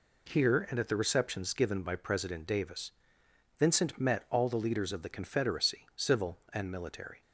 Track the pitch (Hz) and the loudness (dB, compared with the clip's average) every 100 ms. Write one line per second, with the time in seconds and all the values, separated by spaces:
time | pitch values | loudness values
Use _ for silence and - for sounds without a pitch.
0 | _ _ - 156 131 135 202 120 113 107 | _ _ -2 2 4 4 2 -4 0 0
1 | 110 135 123 - 92 - 120 98 87 90 | 2 2 0 -4 -6 0 0 0 -2 -6
2 | - 98 92 85 80 104 82 - - _ | -2 -2 -2 -6 -2 -2 -2 -8 -12 _
3 | _ _ _ _ _ _ 160 - 165 - | _ _ _ _ _ _ 4 4 0 2
4 | 131 110 - 120 123 117 113 107 92 92 | 2 2 0 2 2 2 0 0 -2 -4
5 | 85 - 92 139 123 80 - - - - | -8 -8 -2 0 0 0 0 -2 -16 -6
6 | - 123 90 82 _ 107 95 92 82 - | 0 2 0 -6 _ -4 -4 -4 -8 -10
7 | 87 82 _ | -14 -14 _